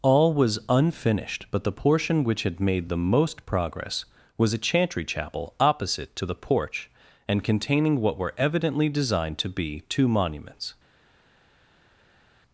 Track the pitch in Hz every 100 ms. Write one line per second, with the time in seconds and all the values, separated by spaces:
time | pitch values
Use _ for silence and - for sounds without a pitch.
0 | 135 139 165 147 123 107 - 127 165 -
1 | 117 104 - - - 101 101 - 143 156
2 | - 165 120 110 101 85 98 92 85 87
3 | 87 123 160 - - 92 85 85 - -
4 | - _ _ - 113 113 - 175 180 -
5 | 78 - 76 78 78 - 143 147 95 -
6 | 71 - 87 87 - 131 76 - - _
7 | - _ - 104 - 107 - 143 156 143
8 | 107 98 90 - 143 165 160 139 151 147
9 | 131 92 80 78 98 92 80 76 _ -
10 | 127 110 87 76 - - - - _ _
11 | _ _ _ _ _ _ _ _ _ _
12 | _ _ _ _ _